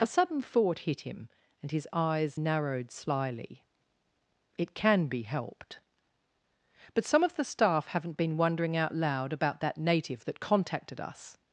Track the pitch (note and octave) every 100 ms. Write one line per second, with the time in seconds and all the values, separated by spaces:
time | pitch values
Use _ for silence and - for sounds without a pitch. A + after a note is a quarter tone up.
0 | A#3 - F4+ D4+ A#3+ A#3+ G3 E3 - C#3+
1 | C3 A#2+ A#2+ _ _ _ D3 D#3 - E3+
2 | D#3+ D#3 D#3 D#3 D#3 D#3 D3 C3 B2 -
3 | - C#3 C3+ A#2 - - _ _ _ _
4 | _ _ _ _ _ - E3+ - G#3+ F3+
5 | D3+ B2 G#2+ C#3 A#2 - - - _ _
6 | _ _ _ _ _ _ _ _ - -
7 | - D4+ E4+ - C4+ - G#3 D#3+ - F3
8 | E3+ D#3 E3 D#3+ E3 E3 E3 E3 D#3+ D#3+
9 | D#3+ C3+ C3+ D3+ D3+ C#3 D3+ - D#3+ E3+
10 | - B2 - - - G#3 F3+ D#3+ - B2+
11 | - - - - _